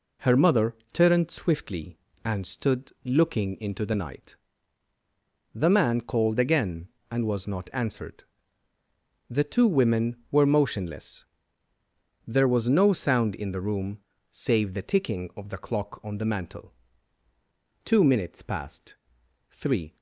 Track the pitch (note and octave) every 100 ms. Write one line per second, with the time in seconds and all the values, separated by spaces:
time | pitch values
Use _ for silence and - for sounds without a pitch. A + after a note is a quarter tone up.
0 | _ _ C3 B2 F3 B2 A2+ - _ -
1 | F3 F3 E3+ - - D#3 - F2+ E2 -
2 | _ _ A2+ G#2 F#2+ - C#3 B2+ - _
3 | B2+ C3+ E3 - G2 F#2+ G#2 G2+ G#2 G#2
4 | D#2+ - - - _ _ _ _ _ _
5 | _ _ _ _ _ A2+ D#3 G#3 C3+ A#2+
6 | - A#2+ A2 A2 B2+ D#3 G2 E2+ F2+ _
7 | _ A#2+ A2+ G2+ G#2 F#2+ - - A2+ -
8 | - - _ _ _ _ _ _ _ _
9 | _ _ _ B2 D3 - A#3 D3 A#2 A2+
10 | A#2 A#2+ _ D3 C#3+ D3+ C#3+ - F2 D2+
11 | - - _ _ _ _ _ _ _ _
12 | _ _ - B2 C3 B2 A2+ D3 G#3 F#3
13 | - B2+ A2 G2 G2+ F#2 G2 G2+ F#2+ G2+
14 | _ _ _ - - A2+ G#2 F#2+ - G3
15 | - F#2+ F2+ - G2 G2 - A2 G2 -
16 | A2 G#2 A2 G#2 E2+ - - _ _ _
17 | _ _ _ _ _ _ _ _ - A3
18 | D#3 B2 F2+ - - F#2 C#2 - - -
19 | _ _ _ _ _ _ D3 A2 D#2 _